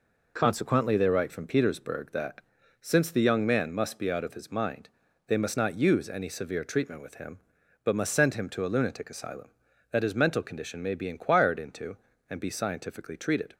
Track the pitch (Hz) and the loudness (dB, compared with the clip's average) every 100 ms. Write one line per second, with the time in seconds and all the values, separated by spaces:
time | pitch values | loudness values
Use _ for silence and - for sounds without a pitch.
0 | _ _ _ - 120 110 - 131 120 104 | _ _ _ 2 2 2 0 2 4 4
1 | 95 90 85 - 80 135 117 78 - 78 | 6 4 2 -6 0 2 2 0 -6 -6
2 | - 78 73 - _ _ _ _ - 170 | -4 -6 -6 -8 _ _ _ _ 2 2
3 | 165 123 117 113 107 117 80 104 110 - | 4 2 4 4 2 2 0 -2 -4 -2
4 | 95 87 82 - - 107 104 67 - _ | -2 -2 -4 -8 -6 -4 -4 -6 -18 _
5 | _ _ _ 110 107 - 107 90 170 120 | _ _ _ 0 2 0 -2 2 4 4
6 | - 95 92 - 87 90 78 143 - 78 | 0 -8 -6 -6 -4 -4 -2 -2 -2 -8
7 | 69 - 80 85 _ _ _ _ - 104 | -14 -14 -14 -14 _ _ _ _ 0 0
8 | 101 - 147 117 92 - 92 120 117 - | 0 4 4 2 -6 -4 0 0 0 -4
9 | - - - - - _ _ _ _ 117 | -12 -10 -10 -12 -16 _ _ _ _ 0
10 | 110 107 160 123 - 78 80 87 95 92 | 0 2 2 2 -4 -10 -10 -6 -6 -4
11 | 92 78 - 175 107 82 73 - 85 95 | -6 -4 2 4 4 2 -8 -10 -10 -10
12 | _ _ _ 90 95 - 107 87 92 - | _ _ _ -6 -6 -4 -4 -4 -8 -10
13 | - 80 - 156 - | -14 -8 -2 -2 -2